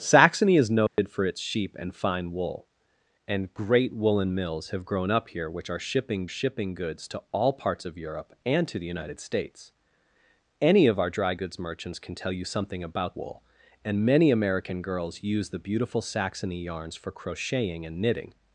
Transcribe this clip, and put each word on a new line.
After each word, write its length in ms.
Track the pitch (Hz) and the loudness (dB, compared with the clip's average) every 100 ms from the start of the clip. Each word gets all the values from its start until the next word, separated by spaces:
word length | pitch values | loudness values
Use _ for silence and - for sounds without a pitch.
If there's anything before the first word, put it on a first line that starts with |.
Saxony 560 | - 147 165 - 202 175 | 8 8 8 6 6 6
is 140 | 110 | 6
noted 380 | 110 107 - 98 | 4 4 2 0
for 140 | - 95 | 0 -2
its 120 | - | -2
sheep 360 | - 113 95 - | -6 -4 -4 -6
and 180 | 90 | -10
fine 360 | - 101 90 87 | -2 -2 0 -4
wool, 340 | 87 87 - _ _ _ _ _ _ - | -4 -4 -6 _ _ _ _ _ _ -4
and 260 | 101 95 | -4 -2
great 400 | - 104 123 127 | -6 2 4 4
woolen 400 | 113 107 104 92 | 2 4 4 2
mills 380 | 95 87 80 - | 0 -2 -4 -4
have 120 | - | -8
grown 280 | - 98 92 | -2 -2 2
up 180 | 113 - | 0 -2
here 180 | 87 80 | -6 -6
which 220 | 85 - | -6 -6
are 80 | 87 | -6
shipping 480 | - 135 - 101 90 | -2 -4 -2 -4 -4
shipping 480 | - 131 - 95 | -4 -4 -2 -6
goods 340 | 90 85 80 - | -4 -6 -8 -10
to 140 | - _ | -12 _
all 200 | 98 127 | 0 0
parts 320 | 135 101 - | 0 -4 -4
of 140 | 90 82 | -8 -10
Europe 340 | 80 78 - - 120 | -8 -8 -12 -8 -2
and 200 | 156 175 | 0 0
to 120 | 101 | -4
the 80 | 85 | -4
United 340 | 87 78 151 | -6 -8 -12
States. 520 | - 110 80 - - _ _ _ _ _ _ _ _ _ | -4 -4 -4 -12 -20 _ _ _ _ _ _ _ _ _
Any 280 | 147 202 135 | 4 6 6
of 120 | 98 | 4
our 120 | 90 | 0
dry 240 | - 95 | 0 -2
goods 260 | 90 92 - | -2 -6 -6
merchants 400 | 85 85 90 85 | -8 -8 -10 -10
can 160 | - | -10
tell 160 | 87 95 | -8 -6
you 140 | 92 | -6
something 360 | 87 107 98 92 | -4 -4 -4 -6
about 360 | 85 98 90 | -6 -4 -6
wool, 260 | - - - _ _ _ _ | -6 -12 -12 _ _ _ _
and 220 | 110 101 | -2 2
many 240 | 110 147 160 | 4 6 6
American 540 | 113 101 95 - 90 | 4 2 -2 -4 -6
girls 400 | 92 92 85 - | -4 -4 -6 -6
use 260 | 104 104 95 | -2 -2 -2
the 80 | 90 | -8
beautiful 460 | 92 107 120 117 | -4 -2 -2 -4
Saxony 580 | - 110 95 - 98 87 | -4 -4 -4 -4 -6 -4
yarns 340 | 87 82 80 | -6 -8 -8
for 160 | - - | -10 -12
crocheting 720 | - 92 82 - 131 104 82 | -10 -10 -8 -4 -2 -2 -4
and 160 | 80 82 | -8 -2
knitting. 340 | 113 110 - _ _ | 0 -2 -6 _ _